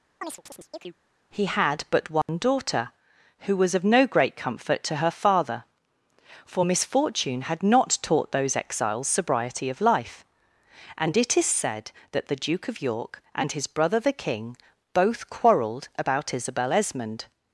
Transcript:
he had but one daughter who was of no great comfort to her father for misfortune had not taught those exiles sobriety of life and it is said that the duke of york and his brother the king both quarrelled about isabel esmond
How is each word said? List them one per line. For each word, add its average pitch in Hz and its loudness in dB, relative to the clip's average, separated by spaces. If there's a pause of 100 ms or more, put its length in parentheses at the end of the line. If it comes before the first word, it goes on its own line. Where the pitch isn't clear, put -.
(1300)
he 202 0
had 160 0
but - 2
one 156 0
daughter 240 0 (540)
who 196 2
was 185 2
of 185 0
no 247 6
great 139 2
comfort - -4
to 160 -4
her 160 2
father 156 2 (800)
for 180 0
misfortune 180 0
had - -4
not 226 4
taught - 0
those 135 0
exiles 117 -2
sobriety 127 -2
of 131 -8
life 202 0 (760)
and 160 -2
it 240 2
is 339 2
said - -4 (180)
that - -4
the 143 0
duke 156 -4
of 233 -8
york 120 -4 (140)
and - -2
his - -6
brother 170 0
the 277 2
king 120 -6 (360)
both 196 0
quarrelled 135 2 (120)
about 143 -2
isabel 127 -4
esmond 123 -2 (280)